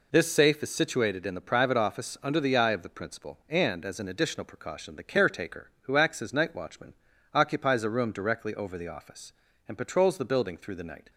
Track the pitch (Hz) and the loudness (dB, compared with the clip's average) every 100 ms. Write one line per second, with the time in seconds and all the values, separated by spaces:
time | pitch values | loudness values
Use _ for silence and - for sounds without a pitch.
0 | _ 160 165 - 151 147 120 - 165 131 | _ 4 4 6 6 6 -6 -2 0 2
1 | 110 92 98 90 - 120 127 120 104 - | 0 0 -4 -6 0 2 4 4 2 -2
2 | - - 139 156 139 127 113 101 - - | -12 -8 -2 0 2 4 4 0 -6 -12
3 | 80 - 78 69 _ 165 147 87 98 92 | -12 -12 -14 -16 _ 0 0 -2 -8 -8
4 | 95 92 160 - 90 - 85 76 - 78 | -8 -2 -2 -2 -10 -12 -10 -10 -12 -14
5 | - 196 196 - 85 - - _ - 139 | -2 2 2 0 -8 -10 -18 _ 0 2
6 | 156 - 113 139 160 - 78 - - _ | 2 0 -4 0 -2 -4 -12 -14 -20 _
7 | _ _ _ 147 151 151 139 127 110 120 | _ _ _ 2 2 2 2 2 2 0
8 | 117 101 98 113 107 104 101 90 85 76 | -2 -2 -2 -2 -4 -6 -8 -6 -8 -10
9 | - - - _ _ _ - 107 123 185 | -16 -20 -20 _ _ _ -14 -10 -2 4
10 | 190 160 117 131 110 85 - 90 82 76 | 4 2 0 0 0 -6 -10 -8 -10 -12
11 | - | -18